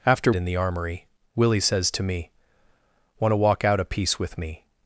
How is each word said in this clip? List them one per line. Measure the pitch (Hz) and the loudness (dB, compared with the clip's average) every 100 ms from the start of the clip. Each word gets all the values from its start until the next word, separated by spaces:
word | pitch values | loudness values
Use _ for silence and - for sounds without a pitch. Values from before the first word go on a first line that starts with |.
"After | - 127 127 | 2 2 2
in | 98 | 2
the | 87 90 | 0 -2
armory, | 92 87 85 87 _ _ _ - | -2 -2 -6 -8 _ _ _ 0
Willie | 117 107 | 2 2
says | - 98 90 | 0 0 -2
to | - | -4
me: | 95 90 82 _ _ _ _ _ _ _ _ _ | -4 -4 -8 _ _ _ _ _ _ _ _ _
"'Want | 110 | 0
to | 107 | 4
walk | 104 101 | 2 2
out | 104 101 | 2 0
a | |
piece | 87 - 92 - | -2 -4 -4 -4
with | 90 - | -6 -6
me?' | 80 78 _ _ | -10 -12 _ _